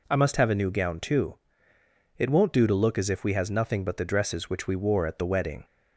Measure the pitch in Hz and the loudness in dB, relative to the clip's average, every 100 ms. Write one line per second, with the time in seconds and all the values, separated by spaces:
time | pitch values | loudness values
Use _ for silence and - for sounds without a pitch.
0 | _ 143 143 - 117 101 98 101 90 82 | _ 2 2 2 2 2 0 0 -2 -4
1 | - 147 90 - _ _ _ _ _ _ | -2 0 0 -8 _ _ _ _ _ _
2 | _ _ 131 151 202 131 110 98 113 110 | _ _ 0 2 4 4 4 4 2 0
3 | 98 95 107 98 95 104 113 104 95 - | -2 -2 -2 -2 -2 -2 -2 -2 -4 -4
4 | 87 101 104 87 - 92 - 92 104 101 | -2 0 0 -6 -6 -6 -4 -2 0 0
5 | 80 - 90 95 80 73 - _ _ | 0 -4 -2 -2 -2 -8 -16 _ _